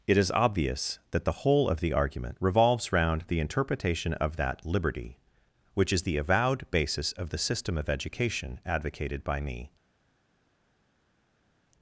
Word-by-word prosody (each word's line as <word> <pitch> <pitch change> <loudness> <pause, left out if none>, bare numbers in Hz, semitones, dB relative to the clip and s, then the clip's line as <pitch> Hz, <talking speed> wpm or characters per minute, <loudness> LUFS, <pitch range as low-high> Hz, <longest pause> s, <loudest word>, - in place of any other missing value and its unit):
It 100 - +6
is 100 -2 +5
obvious 85 - +1
that - - -1
the - - -2
whole 140 -1 +5
of 80 - -1
the 85 -3 -1
argument 70 -4 -2
revolves 115 +5 +4
round 80 -2 +2
the 85 - -1
interpretation 85 - -1
of 75 +1 -2
that 65 -3 -3
"liberty" - - -3 0.6
which 95 0 +3
is 90 -2 +2
the 90 -6 -1
avowed 125 - +2
basis 75 -2 +1
of 90 - -8
the - - -6
system 85 - 0
of 75 0 -3
education 70 - -3
advocated 70 -1 -4
by 70 -1 -3
me. 65 -2 -8
80 Hz, 145 wpm, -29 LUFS, 70-100 Hz, 0.6 s, It